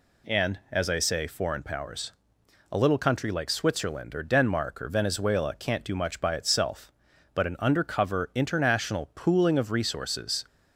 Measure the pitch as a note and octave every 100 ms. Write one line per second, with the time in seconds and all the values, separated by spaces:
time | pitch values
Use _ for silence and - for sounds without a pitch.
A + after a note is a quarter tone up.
0 | _ _ - A2 F#2 G2+ _ F#2 F2+ E2+
1 | - E2+ D2+ - F2 D2 C2+ C#2+ C2+ -
2 | - _ _ _ _ _ _ G2 C#3 C#3+
3 | C#3 B2 A2 F2 D#2 - D#3+ - F2+ D2
4 | A#1 C#2+ E2 C3 B2 E2+ C2+ - B1 G#2
5 | G#2 F#2+ G#2 G2+ D2 - - A2+ - F#2
6 | E2+ - E2+ D#2+ - - E2 - - _
7 | _ _ _ - F2 F2+ A#2 D3 E3 -
8 | G2 F#2+ F2 B2+ C#3+ E3 C3+ A2+ - F#2+
9 | D2+ - - F3+ F3 D3+ G#2+ A#2 A2 D2+
10 | C2 - A1+ - - _ _